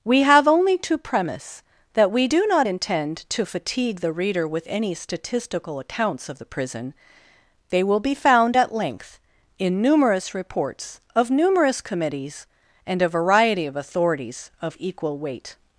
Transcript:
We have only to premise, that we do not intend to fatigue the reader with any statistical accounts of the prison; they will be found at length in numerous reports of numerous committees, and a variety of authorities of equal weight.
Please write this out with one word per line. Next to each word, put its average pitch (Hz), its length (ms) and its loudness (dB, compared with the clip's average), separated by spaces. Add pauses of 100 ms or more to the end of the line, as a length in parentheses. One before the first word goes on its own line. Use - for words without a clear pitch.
We 262 200 4
have 285 240 6
only 359 320 4
to 330 180 -2
premise, - 640 -6 (320)
that 208 180 4
we 254 160 2
do 320 220 2
not 311 220 2
intend 170 640 -4
to - 160 -2
fatigue 214 540 -4
the 165 120 -2
reader 175 340 -2
with 160 200 -4
any 202 280 -4
statistical 170 840 -6
accounts 180 480 -6
of 139 100 -12
the - 60 -14
prison; 131 500 -8 (760)
they 185 120 2
will 202 180 2
be 262 140 -2
found 240 440 4
at 247 180 2
length 170 460 -6 (360)
in 185 240 0
numerous 247 540 2
reports - 640 -6 (160)
of 240 160 2
numerous 311 500 2
committees, 143 680 -6 (360)
and 180 180 -2
a 175 60 2
variety 185 580 2
of 139 100 -8
authorities 143 760 -2 (100)
of 160 200 -6
equal 156 360 -6
weight. 143 380 -10 (240)